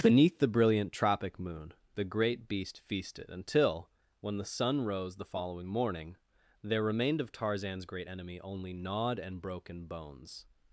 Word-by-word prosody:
Beneath 155 +9 +9
the 140 - +6
brilliant 110 -3 +5
tropic 100 -5 +2
moon 85 -2 -9 0.2
the 105 - -1
great 115 +4 +1
beast 100 -3 -4
feasted 100 -2 -6
until, 95 - +2 0.3
when 105 0 -4
the 100 - -5
sun 130 +5 +1
rose 95 -4 -3
the 105 - -10
following 90 0 -5
morning, 95 -6 -2 0.5
there 110 +1 +1
remained 120 +8 +2
of 125 - -7
Tarzan's 100 -4 -3
great 90 0 -8
enemy 90 -1 -10
only 95 -1 -8
gnawed 105 +7 -2
and 95 -1 -8
broken 85 -2 -9
bones. 75 -6 -12
100 Hz, 155 wpm, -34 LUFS, 90-110 Hz, 0.5 s, Beneath